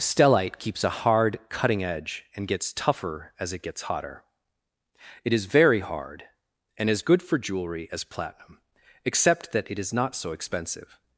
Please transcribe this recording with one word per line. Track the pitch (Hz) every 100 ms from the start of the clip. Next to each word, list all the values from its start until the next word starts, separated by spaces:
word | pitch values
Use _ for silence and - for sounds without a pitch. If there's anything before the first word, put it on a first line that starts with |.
Stellite | - - 143 113 92 -
keeps | 110 -
a | 95 -
hard | 120 110 110 - _
cutting | - 123 104
edge | 92 80 80 - _
and | - 98
gets | 98 -
tougher | - - - 90 78 - -
as | 90
it | 92
gets | 82 -
hotter. | - 80 71 69 _ _ _ _ _ _ _ _ - -
It | 117
is | 113
very | 95 143 160 110
hard | 90 78 67 73 - _ _ _ _ -
and | 107
as | 104
good | - 180
for | - 151
jewelry | 107 95 87 82 80
as | 85
platinum | - - 80 - - - _ _ _ _
except | - - 170 170 -
that | 110 -
it | 104
is | 95
not | 117 113
so | - 85
expensive. | 80 - 90 82 80 - _ _